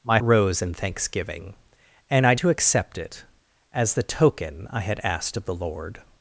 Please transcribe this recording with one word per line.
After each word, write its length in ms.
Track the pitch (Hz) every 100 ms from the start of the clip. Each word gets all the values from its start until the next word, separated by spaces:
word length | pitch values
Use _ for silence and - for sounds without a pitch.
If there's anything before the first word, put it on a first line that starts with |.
My 140 | 113 113
rose 400 | 117 113 98 87
in 140 | 92
thanksgiving, 800 | 85 95 - - 98 85 80 92 - _ _ _ _ _
and 160 | 135 127
I 80 | 123
to 120 | 175
accept 480 | 160 - 113 - -
it 280 | - - - _ _ _ _
as 220 | 135 113
the 80 | -
token 680 | - - 156 - 80 76 101
I 80 | 117
had 220 | 95 104
asked 320 | 95 82 -
of 100 | -
the 100 | 92
Lord. 460 | 87 85 82 80 110 _ _